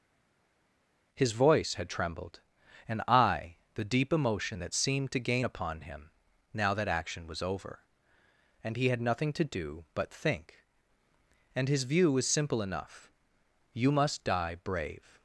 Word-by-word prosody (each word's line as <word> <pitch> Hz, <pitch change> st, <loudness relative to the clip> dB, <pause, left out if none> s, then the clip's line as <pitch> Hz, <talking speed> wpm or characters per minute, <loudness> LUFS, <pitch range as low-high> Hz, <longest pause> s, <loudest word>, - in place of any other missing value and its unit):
His 130 Hz, -5 st, +2 dB
voice 140 Hz, +7 st, +5 dB
had -, -, -7 dB
trembled, 85 Hz, -1 st, -5 dB, 0.5 s
and -, -, -3 dB
I 85 Hz, 0 st, +5 dB, 0.2 s
the 110 Hz, -, -4 dB
deep 125 Hz, +7 st, +1 dB
emotion 110 Hz, -, 0 dB
that 85 Hz, -1 st, -7 dB
seemed 135 Hz, -, +2 dB
to 135 Hz, -, 0 dB
gain 120 Hz, 0 st, +1 dB
upon 80 Hz, -8 st, -5 dB
him 75 Hz, +3 st, -15 dB, 0.4 s
now 100 Hz, -2 st, +2 dB
that 105 Hz, 0 st, -2 dB
action 85 Hz, -1 st, -3 dB
was 80 Hz, -, -8 dB
over 95 Hz, +2 st, -6 dB, 0.8 s
and 110 Hz, +1 st, -5 dB
he 130 Hz, +1 st, +3 dB
had 120 Hz, -1 st, 0 dB
nothing 120 Hz, +6 st, 0 dB
to 170 Hz, -, +1 dB
do 80 Hz, -, -8 dB
but -, -, -3 dB
think. -, -, -4 dB, 0.9 s
And 130 Hz, +1 st, 0 dB
his 140 Hz, -2 st, +2 dB
view 160 Hz, +4 st, +4 dB
was 130 Hz, -2 st, +2 dB
simple 140 Hz, -6 st, +2 dB
enough: 95 Hz, -3 st, -9 dB, 0.6 s
you 130 Hz, +5 st, +3 dB
must 145 Hz, 0 st, +2 dB
die 85 Hz, -3 st, -1 dB
brave. 85 Hz, -, -7 dB
115 Hz, 150 wpm, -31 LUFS, 85-135 Hz, 0.9 s, voice